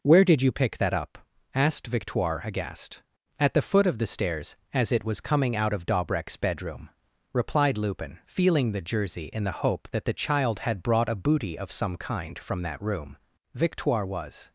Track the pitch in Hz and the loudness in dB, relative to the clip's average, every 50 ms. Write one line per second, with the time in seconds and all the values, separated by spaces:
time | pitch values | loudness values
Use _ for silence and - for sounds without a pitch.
0 | _ 139 156 185 190 185 165 127 131 131 - - 139 113 - - 107 90 95 85 | _ 8 8 8 10 8 6 6 6 2 2 2 -2 -2 0 0 0 0 0 -2
1 | 76 _ _ - - _ _ _ _ _ - 131 139 156 156 - - 117 117 113 | -2 _ _ -20 -20 _ _ _ _ _ -2 0 0 0 0 -2 -6 -4 -4 -4
2 | - - - 117 90 82 82 90 101 107 95 95 82 67 - - - - - - | -4 -2 -2 -2 0 0 -2 -4 -6 -4 -4 -4 -6 -6 -10 -12 -12 -12 -14 -18
3 | _ _ _ _ _ _ _ - 147 139 _ 151 - - - 196 196 190 135 110 | _ _ _ _ _ _ _ 0 0 4 _ 2 0 4 2 4 4 4 0 0
4 | 117 - - - 104 90 82 76 73 - - _ _ _ - 135 117 - 127 113 | -2 -2 0 -2 -2 -2 -2 -4 -6 -8 -10 _ _ _ 0 0 2 2 2 0
5 | 107 110 107 - - - 151 147 135 123 117 104 107 107 104 95 87 - 98 92 | 0 0 -4 -4 0 0 0 2 2 0 0 0 0 0 -2 -2 0 0 0 0
6 | 87 - 98 82 - - - - - 95 87 80 92 82 73 - 78 - _ _ | 0 0 -2 -4 -2 -4 -4 -2 -2 -2 -2 -2 -6 -8 -8 -10 -14 -16 _ _
7 | _ _ _ _ _ _ - 123 117 - - 156 143 143 123 107 107 104 95 - | _ _ _ _ _ _ -2 -2 -2 0 2 2 2 2 2 0 0 -2 -2 -4
8 | 92 69 73 - _ _ - - 180 180 170 147 131 113 101 98 85 - 117 110 | -8 -10 -10 -18 _ _ -2 2 2 4 4 4 2 2 0 -2 -4 -2 -2 -2
9 | 104 92 - 90 80 - - 110 104 98 92 - - 127 98 - _ - - 110 | -2 -2 -4 -6 -8 -6 -4 -2 -2 -2 -2 0 0 0 0 -2 _ -6 -6 -4
10 | - - 107 - - - 147 143 139 120 107 - - 123 110 92 - 117 113 113 | -2 -2 -2 -2 -2 0 0 0 2 0 -2 -2 -2 -4 -4 -2 0 2 2 2
11 | 117 - 113 98 87 147 156 147 - 90 80 - 98 - - - 117 95 90 - | 2 2 -2 -2 2 2 2 2 0 -4 -6 -6 -6 -4 -2 -2 -2 -2 -2 -6
12 | - - 120 92 82 87 87 - - - 104 90 87 82 76 - 101 107 104 85 | -6 -4 -4 -4 -4 -8 -12 -14 -6 -4 -4 -2 -2 -4 -4 -4 -2 -2 -2 -2
13 | 73 - - _ _ _ _ _ _ _ - 117 156 165 - - - 143 123 107 | -4 -10 -14 _ _ _ _ _ _ _ -2 -2 -2 -2 -2 -2 0 0 0 0
14 | 98 95 95 87 80 73 - - - - | 0 -2 -4 -6 -6 -8 -10 -14 -14 -14